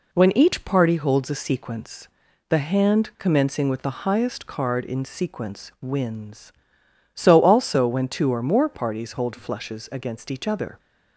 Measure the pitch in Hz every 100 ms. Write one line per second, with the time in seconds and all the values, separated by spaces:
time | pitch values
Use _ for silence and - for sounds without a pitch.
0 | _ - 185 220 339 - - 190 170 170
1 | 143 135 135 143 - 131 - 113 - -
2 | - _ _ _ _ 156 147 202 202 214
3 | 220 _ 190 151 135 - 139 131 139 131
4 | 196 208 247 - - - 127 123 - 131
5 | 135 - 180 - 107 101 - _ 131 139
6 | 120 110 104 107 - _ _ _ _ _
7 | _ - - 165 170 226 - 139 123 127
8 | 131 - 143 120 123 220 302 - 117 107
9 | 117 - 123 117 - 107 - 110 - 131
10 | 123 113 - 135 214 214 95 - _ _
11 | _